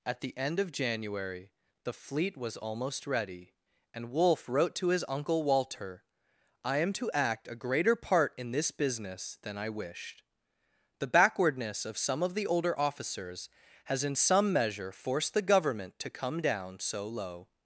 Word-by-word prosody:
At 125 Hz, 0 st, -4 dB
the 130 Hz, -, -6 dB
end 140 Hz, +8 st, -1 dB
of 200 Hz, -3 st, 0 dB
January 100 Hz, -8 st, -3 dB, 0.3 s
the -, -, -4 dB
fleet 160 Hz, +5 st, -3 dB
was 120 Hz, -3 st, -6 dB
almost 120 Hz, +7 st, -5 dB
ready, 90 Hz, -8 st, -3 dB, 0.4 s
and 115 Hz, 0 st, -9 dB
Wolfe 165 Hz, +2 st, +3 dB
wrote 145 Hz, +7 st, +2 dB
to 180 Hz, -, -1 dB
his 180 Hz, 0 st, +2 dB
uncle 150 Hz, +4 st, -1 dB
Walter: 135 Hz, -10 st, 0 dB, 0.6 s
"I 135 Hz, +2 st, +1 dB
am 170 Hz, +6 st, +2 dB
to 235 Hz, +4 st, -3 dB
act 115 Hz, -6 st, 0 dB
a 120 Hz, -, -8 dB
greater 135 Hz, -, +3 dB
part 175 Hz, -, +3 dB
in 125 Hz, -1 st, -8 dB
this 150 Hz, +6 st, +1 dB
business 110 Hz, -10 st, -3 dB
than 105 Hz, -2 st, -7 dB
I 105 Hz, +2 st, -3 dB
wished. 105 Hz, -5 st, -9 dB, 0.7 s
The -, -, -3 dB
backwardness 150 Hz, -, +4 dB
of 110 Hz, -1 st, -5 dB
some 140 Hz, +5 st, +1 dB
of 180 Hz, 0 st, 0 dB
the 210 Hz, 0 st, -1 dB
older 170 Hz, 0 st, +1 dB
officers 95 Hz, -11 st, -3 dB, 0.4 s
has 135 Hz, 0 st, 0 dB
in 140 Hz, -1 st, -1 dB
some 195 Hz, +8 st, +6 dB
measure 105 Hz, -, 0 dB
forced 130 Hz, +10 st, -2 dB
the 215 Hz, -, +3 dB
Government 155 Hz, -, +2 dB
to -, -, -5 dB
come 135 Hz, +6 st, -4 dB
down 95 Hz, -, -2 dB
so 105 Hz, -1 st, -2 dB
low. 90 Hz, -6 st, -8 dB
130 Hz, 170 wpm, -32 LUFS, 105-160 Hz, 0.7 s, some